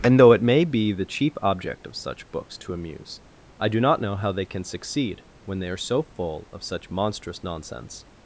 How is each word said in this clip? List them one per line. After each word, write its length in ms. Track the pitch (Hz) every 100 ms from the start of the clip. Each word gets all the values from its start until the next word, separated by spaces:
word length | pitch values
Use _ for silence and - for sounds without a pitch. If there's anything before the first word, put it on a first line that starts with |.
And 160 | 123 131
though 120 | 120
it 100 | 110
may 240 | 120 139
be 260 | 170 117 107
the 120 | 95
chief 280 | 95 - 147 -
object 420 | 101 95 85 -
of 100 | -
such 340 | - 67 65 -
books 260 | 78 64 -
to 140 | -
amuse, 480 | 87 82 73 - - - - - -
I 80 | 107
do 120 | 110
not 220 | 131 160
know 140 | 104
how 160 | 98 101
they 140 | 95
can 180 | 95 95
succeed, 580 | 92 92 - 147 120 92 - -
when 140 | - 95
they 100 | 90
are 80 | 92
so 240 | - 127
full 460 | 160 - 87 78 82
of 120 | -
such 260 | - 90 -
monstrous 540 | 90 107 104 - -
nonsense. 640 | 92 82 73 60 - - - -